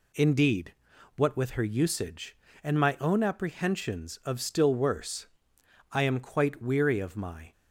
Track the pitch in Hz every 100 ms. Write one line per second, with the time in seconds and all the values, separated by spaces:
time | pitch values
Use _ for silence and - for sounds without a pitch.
0 | _ - 151 139 147 98 82 _ _ -
1 | - - 147 - 127 - 110 110 160 -
2 | 87 85 - _ _ - 147 151 143 135
3 | 160 214 208 190 175 - 180 190 - 90
4 | 80 - - 127 - - 147 123 139 -
5 | - - - _ _ _ _ _ _ 139
6 | 139 127 127 - 147 143 117 139 147 110
7 | 95 98 92 80 80 _ _